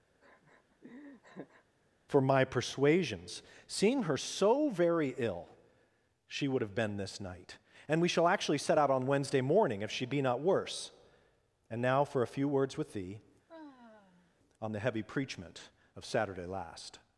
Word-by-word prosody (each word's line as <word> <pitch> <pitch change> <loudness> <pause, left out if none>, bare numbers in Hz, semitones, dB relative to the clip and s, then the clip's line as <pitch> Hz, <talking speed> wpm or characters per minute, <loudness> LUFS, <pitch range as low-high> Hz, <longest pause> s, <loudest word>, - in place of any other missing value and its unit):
for 145 - +5
my 135 0 +5
persuasions, 130 - 0 0.2
seeing 245 +7 +2
her - - -1
so 235 +10 +2
very 170 - +1
ill, 115 -3 -4 0.8
she 145 - -3
would 130 -1 0
have 105 -4 -5
been 105 -2 -2
this 100 -1 -8
night; 90 -2 -14 0.3
and 155 +3 +2
we 175 - +4
shall 170 -1 +4
actually 175 -5 +2
set 155 +3 +3
out 145 -2 +5
on 130 -1 +2
Wednesday 140 -1 +1
morning, 145 - +3
if 110 - -6
she 130 - -3
be 140 +3 -1
not 125 -2 0
worse. - - -1 0.8
And 115 +1 -7
now 130 +3 +3
for 140 -2 -1
a - - +1
few 140 +4 -3
words 135 0 0
with 155 - -6
thee, 100 +1 -10 1.4
on 110 0 -6
the 105 - -5
heavy 110 +2 -2
preachment 105 -9 -8 0.2
of - - -17
Saturday 95 -4 -3
last. 95 +2 -11
135 Hz, 150 wpm, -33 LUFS, 110-150 Hz, 1.4 s, for